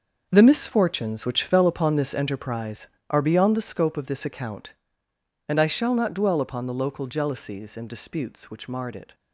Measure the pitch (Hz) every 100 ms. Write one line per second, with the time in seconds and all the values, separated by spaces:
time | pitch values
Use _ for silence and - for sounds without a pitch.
0 | _ _ _ 185 240 294 - 220 175 -
1 | 110 110 123 - - 185 180 170 160 151
2 | 135 - 143 139 - 117 110 107 - _
3 | _ 147 147 175 202 220 - - 160 156
4 | 135 139 147 - 120 104 - _ _ _
5 | _ _ _ _ - 151 156 - 233 240
6 | 233 185 202 165 131 123 123 127 135 139
7 | 131 151 147 127 - 98 107 - 113 117
8 | - 165 123 - - 110 - 127 123 98
9 | - _ _